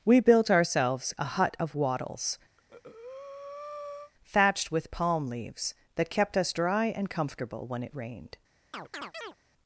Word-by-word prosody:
"We 240 +4 +8
built 230 -1 +6
ourselves 150 -9 +3
a 145 - -2
hut 185 +7 0
of 160 -3 -4
wattles, 130 -3 -3 1.8
thatched 200 -4 +3
with 160 -1 -3
palm 170 -5 -1
leaves, 120 -3 -6 0.2
that 165 0 -1
kept 205 -1 0
us 180 - +1
dry 185 +7 +1
and 200 -3 -4
comfortable 130 - -6
when 120 0 -6
it 120 - -13
rained. 120 -6 -12
165 Hz, 125 wpm, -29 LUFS, 130-195 Hz, 1.8 s, We